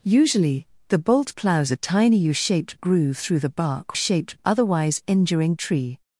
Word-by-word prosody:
Usually 200 - +3 0.2
the 195 - +3
bolt 245 - +1
plows 165 - 0
a 130 - -1
tiny 215 - +3
U 160 -6 +1
shaped 160 +2 -2
groove 165 -8 0
through 170 - -1
the 145 -3 -3
bark 155 -5 -5
shaped 170 -6 -2
otherwise 180 -9 +1
injuring 170 -4 +1
tree. 135 -6 -4
170 Hz, 155 wpm, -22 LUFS, 150-200 Hz, 0.2 s, Usually